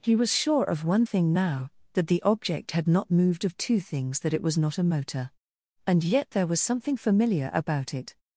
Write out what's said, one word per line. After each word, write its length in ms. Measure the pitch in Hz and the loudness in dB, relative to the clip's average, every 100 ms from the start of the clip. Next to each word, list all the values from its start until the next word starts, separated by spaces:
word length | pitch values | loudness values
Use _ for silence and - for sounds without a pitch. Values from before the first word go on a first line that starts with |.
He 120 | - | 2
was 180 | 226 233 | 2 2
sure 300 | - 302 294 | 0 2 2
of 200 | 196 160 | 2 -2
one 220 | 160 208 | 0 2
thing 300 | 233 190 165 | 2 2 2
now, 400 | 175 185 135 131 _ - | 2 0 -2 -8 _ -6
that 120 | - 165 | -4 0
the 160 | 175 | 0
object 480 | 196 220 - 165 - | 2 0 -2 -6 -4
had 160 | 165 160 | -2 2
not 240 | 175 - | 0 2
moved 340 | 175 180 170 | 2 2 0
of 140 | 196 - | -4 -6
two 220 | - 226 | -2 -2
things 400 | - 143 131 131 | -2 -6 -6 -4
that 140 | 160 | -2
it 100 | 156 | -2
was 120 | 165 160 | 0 0
not 220 | 151 151 | 0 0
a 60 | |
motor. 480 | 175 156 135 135 127 _ _ _ _ _ - | 0 0 -4 -8 -10 _ _ _ _ _ 0
And 160 | 175 | 2
yet 260 | 165 254 285 | 2 0 0
there 160 | 202 170 | -2 0
was 160 | 170 | 0
something 340 | - 247 294 269 | 0 -2 -2 -2
familiar 540 | 226 202 233 175 135 | 2 2 2 0 0
about 420 | 175 165 147 131 | -2 -2 -4 -4
it. 200 | 131 - _ _ | -8 -10 _ _